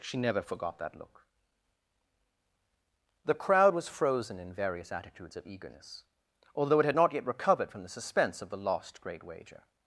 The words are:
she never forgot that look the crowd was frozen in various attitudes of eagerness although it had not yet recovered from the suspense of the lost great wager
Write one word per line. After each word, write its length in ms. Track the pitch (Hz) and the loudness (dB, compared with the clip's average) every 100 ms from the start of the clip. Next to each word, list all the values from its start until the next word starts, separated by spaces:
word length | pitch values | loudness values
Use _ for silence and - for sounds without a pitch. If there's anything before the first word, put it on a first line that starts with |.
she 140 | - 131 | -6 -2
never 240 | 123 101 | 0 0
forgot 380 | - 90 85 - | -2 -6 -6 -6
that 160 | 76 | -10
look 300 | 80 - - _ _ _ _ _ _ _ _ _ _ _ _ _ _ _ _ _ _ _ _ | -10 -18 -20 _ _ _ _ _ _ _ _ _ _ _ _ _ _ _ _ _ _ _ _
the 80 | - | -2
crowd 400 | - - 190 196 | -2 4 8 8
was 140 | 170 160 | 6 -6
frozen 520 | - 147 127 110 95 | 0 2 2 -2 -8
in 140 | 90 | -10
various 380 | 90 98 87 85 | -4 -2 -2 -6
attitudes 460 | 90 95 - 85 90 | -10 -10 -16 -12 -12
of 80 | |
eagerness 580 | 85 95 73 69 - - _ _ _ _ _ | -12 -14 -14 -16 -20 -20 _ _ _ _ _
although 240 | - 143 151 | -2 4 6
it 60 | |
had 120 | 147 139 | 6 4
not 180 | 170 | 4
yet 120 | 147 - | 2 -6
recovered 440 | 117 190 165 107 | -2 2 2 0
from 140 | 104 | -8
the 60 | 90 | -14
suspense 520 | - - - 123 - | -12 -4 0 0 -4
of 80 | 90 | -12
the 80 | 98 | -6
lost 440 | 98 85 - - | -2 -2 -4 -14
great 240 | 92 85 | -12 -12
wager 400 | 87 82 - - _ _ | -14 -16 -18 -20 _ _